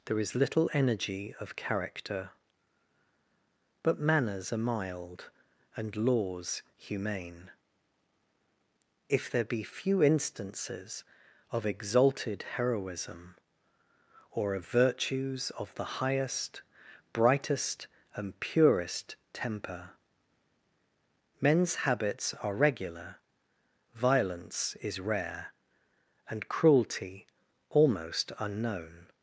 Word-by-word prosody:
There 110 Hz, -, 0 dB
is 105 Hz, 0 st, -2 dB
little 140 Hz, +5 st, +3 dB
energy 105 Hz, -, 0 dB
of -, -, -9 dB
character; 95 Hz, -2 st, -4 dB, 1.5 s
but 165 Hz, -1 st, +2 dB
manners 125 Hz, -12 st, +2 dB
are 115 Hz, -1 st, -2 dB
mild, 90 Hz, -6 st, -5 dB, 0.5 s
and 110 Hz, -2 st, -5 dB
laws 105 Hz, -6 st, 0 dB, 0.2 s
humane. 95 Hz, -4 st, -6 dB, 1.6 s
If -, -, +1 dB
there 120 Hz, -2 st, +2 dB
be 110 Hz, 0 st, -3 dB
few 195 Hz, -, 0 dB
instances 145 Hz, -9 st, 0 dB, 0.5 s
of 115 Hz, -2 st, -2 dB
exalted 110 Hz, +2 st, +2 dB
heroism 95 Hz, -7 st, -3 dB, 1.0 s
or 100 Hz, -1 st, -1 dB
of 95 Hz, -3 st, -6 dB
virtues 130 Hz, +2 st, +1 dB
of -, -, -8 dB
the -, -, -6 dB
highest, 135 Hz, 0 st, -1 dB, 0.5 s
brightest, 135 Hz, +4 st, +2 dB, 0.3 s
and 100 Hz, -2 st, -7 dB
purest 150 Hz, -, +3 dB, 0.2 s
temper, 95 Hz, -6 st, -6 dB, 1.5 s
men's 170 Hz, +5 st, +5 dB
habits 115 Hz, -6 st, 0 dB
are 100 Hz, -1 st, -2 dB
regular, 95 Hz, -, +1 dB, 0.8 s
violence 115 Hz, -8 st, +1 dB
is 100 Hz, -3 st, -4 dB
rare, 100 Hz, -4 st, -3 dB, 0.8 s
and 110 Hz, -1 st, -6 dB
cruelty 115 Hz, -, +4 dB, 0.4 s
almost 120 Hz, -, +4 dB
unknown. 100 Hz, -6 st, -5 dB
110 Hz, 85 wpm, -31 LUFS, 95-130 Hz, 1.6 s, men's